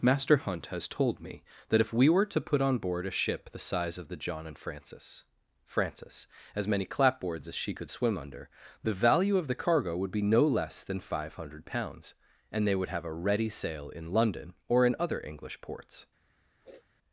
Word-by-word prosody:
Master 135 +4 +6
Hunt 90 -9 -5
has - - -3
told - - 0
me - - -12 0.3
that 110 - +6
if 115 +1 -2
we 125 +6 +7
were 190 +5 +6
to 205 - -1
put 145 - +1
on 135 -2 +3
board 90 -2 -2
a 95 - -3
ship - - -1
the - - -10
size 85 -1 0
of 85 - -10
the - - -8
John 80 0 -5
and 75 - -12
Francis - - -9 0.4
Francis, - - -3 0.3
as 105 0 -1
many 100 -2 +2
clapboards 95 - +1
as - - -7
she - - -2
could - - -6
swim 115 -4 +1
under, 70 -5 -10 0.4
the 110 - +1
value 170 - +5
of 165 -6 -1
the 125 - 0
cargo 130 - +1
would 95 0 -2
be 105 - -1
no 110 +8 +6
less 150 - 0
than 95 0 -4
five 75 -3 -5
hundred 75 -2 -11
pounds, - - -5 0.4
and 105 -1 +1
they 100 - +3
would 95 -2 -2
have 85 -2 -4
a 80 - -5
ready 100 +6 +1
sale 80 -8 -2
in 85 +1 -10
London, 110 -5 +1
or 125 +1 +6
in 125 - +4
other 175 - -2
English - - -10
ports. - - -11
105 Hz, 205 wpm, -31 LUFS, 85-125 Hz, 0.4 s, we